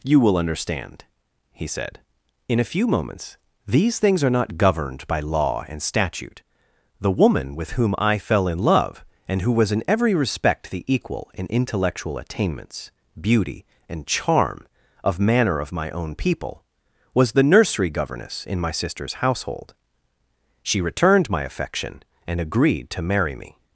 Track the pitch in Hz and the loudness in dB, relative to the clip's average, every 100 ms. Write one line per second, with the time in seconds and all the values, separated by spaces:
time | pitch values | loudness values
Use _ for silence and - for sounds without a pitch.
0 | 131 147 113 90 82 80 - 73 50 - | 6 6 6 4 2 -2 -4 -6 -8 -18
1 | - _ _ _ _ _ 80 - 50 - | -20 _ _ _ _ _ -8 -8 -10 -14
2 | _ _ _ _ - 117 117 175 233 120 | _ _ _ _ -2 0 0 -2 0 0
3 | 62 50 - - _ _ 104 120 226 - | -4 -10 -16 -20 _ _ 0 2 2 2
4 | 208 185 139 123 - 80 98 82 71 67 | 2 4 2 2 -2 4 4 4 -6 -8
5 | - 78 76 78 71 57 - 76 - 117 | -4 -4 -2 0 0 -2 -8 -8 -4 -2
6 | 92 - - - _ _ _ _ _ _ | -2 -4 -14 -18 _ _ _ _ _ _
7 | 101 95 220 139 67 101 160 123 113 98 | -2 4 4 4 -2 -8 -6 0 0 2
8 | 107 104 - 107 92 85 117 180 52 - | 0 0 2 2 2 0 2 2 0 -8
9 | - _ - 95 104 117 104 104 - 220 | -20 _ -6 -2 0 2 2 0 0 0
10 | 233 180 139 - 113 80 - 92 - 131 | 2 0 -2 0 0 0 -6 -8 -2 -2
11 | - 57 - - 92 120 127 104 92 - | -2 -10 -10 -10 -2 -2 0 0 -2 -2
12 | 85 67 - - 98 67 50 - - _ | -8 -8 -8 -4 -2 -4 -12 -16 -18 _
13 | _ - 90 117 92 - _ _ _ 82 | _ -6 2 2 2 -6 _ _ _ -10
14 | 73 - - 160 69 50 - _ _ _ | -6 -4 2 2 2 -4 -18 _ _ _
15 | 101 87 101 123 110 76 73 85 78 87 | -2 2 2 4 2 0 -4 -6 -6 -6
16 | 80 76 180 170 67 - _ _ _ _ | -6 -4 -2 -2 -6 -12 _ _ _ _
17 | _ 123 123 139 139 196 220 - 90 78 | _ 2 4 4 6 6 6 0 -2 -2
18 | 67 60 53 - - 92 82 - - - | -6 -8 -12 -14 -6 -2 -2 -4 -8 -8
19 | 69 - 127 127 - - - _ _ _ | -10 -2 -2 -2 -6 -10 -14 _ _ _
20 | _ _ _ _ _ _ - 104 85 - | _ _ _ _ _ _ -4 -2 -2 2
21 | 175 196 156 85 69 - - - - 76 | 4 4 4 -2 -4 -8 -8 -6 -8 -12
22 | _ _ - 85 80 113 151 78 62 - | _ _ -6 -4 -2 2 2 0 -6 -6
23 | 85 101 80 62 50 _ _ | -2 0 -2 -4 -14 _ _